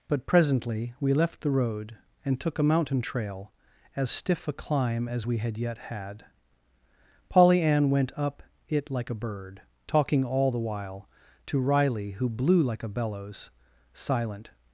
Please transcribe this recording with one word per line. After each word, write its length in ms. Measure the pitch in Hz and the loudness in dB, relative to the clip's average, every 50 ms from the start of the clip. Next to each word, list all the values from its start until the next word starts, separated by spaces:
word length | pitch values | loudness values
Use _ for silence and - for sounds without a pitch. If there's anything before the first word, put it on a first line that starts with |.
| _ - | _ -2
But 160 | 151 131 - | -2 -2 0
presently 680 | - - 175 160 147 135 123 - 117 110 110 117 120 120 _ | 4 4 4 6 6 2 0 0 -2 -4 -4 -4 -6 -6 _
we 140 | 143 135 139 | 0 2 2
left 280 | 147 165 165 - _ | 2 2 0 -2 _
the 100 | - 147 | -2 0
road 440 | 135 135 123 117 107 107 107 107 110 - _ _ _ _ _ | 2 2 0 0 -2 -6 -8 -10 -14 -20 _ _ _ _ _
and 140 | 139 131 131 | -2 -2 -2
took 200 | - 170 - - | -2 -4 -2 2
a 40 | 147 | 2
mountain 380 | 147 156 165 165 - 135 127 | 2 4 2 0 0 -2 -2
trail, 500 | 120 - - 127 107 101 98 95 101 - _ _ _ _ _ _ _ _ _ | -2 -2 -4 -4 -4 -4 -8 -10 -12 -14 _ _ _ _ _ _ _ _ _
as 140 | 139 135 127 | -4 -4 -2
stiff 380 | - - - - 175 - - | -4 -4 -2 -2 -2 -2 -2
a 60 | - 143 | -8 -8
climb 540 | - - - 151 139 127 117 117 117 120 | -8 -4 -2 0 0 2 0 0 -2 -2
as 220 | 120 120 120 104 | -2 -4 -4 -2
we 120 | 120 120 | -2 -2
had 200 | 110 110 117 110 | -2 -2 -4 -4
yet 200 | 110 117 117 117 | -4 -6 -6 -6
had. 480 | - - - 117 104 98 98 104 104 - _ _ _ _ _ _ _ _ _ _ _ _ _ _ _ _ _ _ _ _ _ | -8 -10 -10 -10 -8 -8 -10 -12 -14 -18 _ _ _ _ _ _ _ _ _ _ _ _ _ _ _ _ _ _ _ _ _
Polly 320 | - 185 180 180 180 180 | 6 8 8 8 8 6
Ann 280 | 165 156 147 147 147 139 | 4 4 4 4 4 4
went 220 | 139 139 135 123 - | 4 2 2 0 -2
up 240 | - 147 143 - - - _ _ _ _ _ | -4 -4 -4 -4 -8 -20 _ _ _ _ _
it 200 | 156 147 143 - | -2 -2 -2 -2
like 200 | 135 123 120 - | -6 -6 -4 -4
a 60 | 120 | -6
bird, 460 | 107 117 113 104 98 95 95 95 95 - _ _ _ _ | -6 -4 -8 -8 -8 -12 -14 -16 -18 -20 _ _ _ _
talking 400 | - - 156 139 - 151 139 131 | 0 2 2 2 4 0 0 0
all 260 | 120 131 135 135 135 | 0 0 0 0 2
the 80 | 120 120 | 0 0
while 480 | 113 113 107 101 101 95 95 98 - _ _ _ _ - _ _ _ | -2 -4 -4 -6 -6 -8 -10 -12 -14 _ _ _ _ -20 _ _ _
to 120 | - - 135 | -2 -2 0
Riley, 540 | 127 135 143 143 143 139 120 107 101 101 95 | 2 2 2 4 2 2 0 -2 -4 -6 -4
who 160 | 98 127 123 | -2 -2 -2
blew 320 | 113 110 127 156 190 180 | -2 0 2 4 4 4
like 220 | 147 123 113 - - | 4 2 -2 -4 -6
a 60 | 104 | -6
bellows. 600 | 101 120 117 110 104 101 98 101 101 - - - _ _ _ _ _ _ _ _ _ | -4 -4 -4 -4 -6 -8 -10 -12 -12 -14 -16 -18 _ _ _ _ _ _ _ _ _
silent. 580 | - - - 135 120 117 110 104 101 110 - _ _ _ _ | -10 -2 -2 0 0 0 -4 -6 -8 -12 -18 _ _ _ _